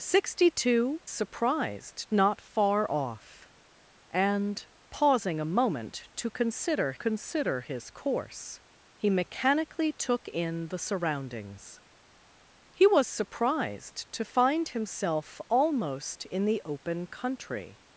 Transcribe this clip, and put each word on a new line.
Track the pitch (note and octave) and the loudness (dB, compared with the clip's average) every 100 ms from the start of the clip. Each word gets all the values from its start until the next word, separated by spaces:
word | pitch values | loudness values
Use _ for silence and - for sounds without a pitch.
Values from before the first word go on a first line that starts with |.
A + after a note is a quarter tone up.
Sixty | - G4 - - F4 | 4 2 2 4 4
two | - B3 A#3 B3 D#4+ - | 6 2 4 2 -2 -8
surprised | - G#3 - A#3+ D#4 D3+ G#2 - - - | -8 -8 0 0 2 -2 -6 -12 -14 0
not | G#3 G3 G#3 | 4 4 2
far | - - G3+ G3+ G#3+ | -4 2 4 2 0
off, | D3 C3 A2+ - - - - - _ - - - | 0 -2 -6 -14 -20 -20 -20 -20 _ -20 -20 -6
and, | F3+ G3 G3+ G3+ G3+ - _ - | 0 2 2 -2 -4 -10 _ -18
pausing | - D4 B3+ F#3+ D#3 | 2 4 6 2 -2
a | |
moment | D#3 F#3+ B3+ C#3 A2 - - - | 0 2 2 0 -6 -12 -12 -8
to | A#3 | -6
consider | - A#3 - - C#4+ C#3+ | -2 -2 0 -2 0 0
consider | C3 A3+ A3 - D#4 G#3+ B2+ | 0 -2 -2 -4 -2 -2 -2
his | - B2+ - | -4 -8 -8
course, | - C#4+ G3+ - - - - - _ _ _ | -6 -2 -2 -4 -12 -14 -16 -20 _ _ _
he | G#3 | 2
mechanically | F#3 F3 - C4 C#4+ D#4+ - D#4 | 2 0 0 2 2 -2 -2 -2
took | - - B3 - | -2 -2 -2 -2
in | E3+ E3 E3 E3 | -4 -4 -4 -6
the | F3+ | -6
surroundings. | - F3 E3 D3 C3 A#2 G2+ G2 - - - - _ - - - - _ - | -4 -2 -2 -2 -6 -8 -10 -14 -18 -20 -20 -20 _ -20 -20 -20 -20 _ -20
He | - G4+ | 4 6
was | F4+ B3 | 6 2
surprised | - G3+ - A#3 D#4 D3+ G#2 - - - | -4 -6 -2 0 0 -4 -6 -12 -14 -12
to | - A3 | -8 -2
find | - B3+ D#4+ E4 | 2 4 2 -2
himself | A#3 A3 - F#3 D#3 - - - | -4 -6 -4 -2 -2 -4 -16 0
almost | A#3+ D#4 C#4 D#3+ C#3 - - - | 2 2 2 -2 -4 -8 -12 -6
in | F#3 | -2
the | G#3 A3 D#3+ | 0 0 -2
open | D3 E3+ E3+ F3 | -6 -4 -6 -6
country. | - B3+ C4 - A#2 F2 G#2 _ | -6 -6 -6 -6 -8 -8 -16 _